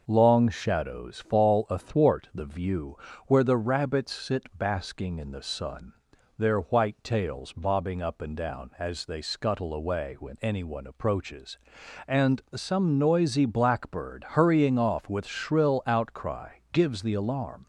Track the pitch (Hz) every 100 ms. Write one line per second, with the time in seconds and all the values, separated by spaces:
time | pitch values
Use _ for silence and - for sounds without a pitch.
0 | - 110 117 120 117 - - 87 69 62
1 | 62 - - 107 107 104 - 90 - 151
2 | 147 73 - - 71 76 90 92 69 -
3 | - - - 135 127 127 110 135 143 139
4 | - - - 131 - - 101 98 - -
5 | 92 82 71 67 - - 73 65 - _
6 | _ _ _ - 110 107 - 120 110 -
7 | - 113 87 67 65 - 92 98 90 90
8 | 85 - 78 78 82 64 65 - 87 90
9 | - 80 - - 113 98 85 76 80 87
10 | 71 67 - 71 110 101 85 71 67 -
11 | 113 98 - 71 - - _ - - -
12 | - 139 135 131 _ 113 - 190 185 139
13 | 147 170 165 127 131 113 123 120 - 87
14 | 65 - - 147 170 160 143 123 117 -
15 | - 101 - - - 156 147 131 - 117
16 | 113 - 87 - - - _ - 170 107
17 | 110 104 104 135 90 -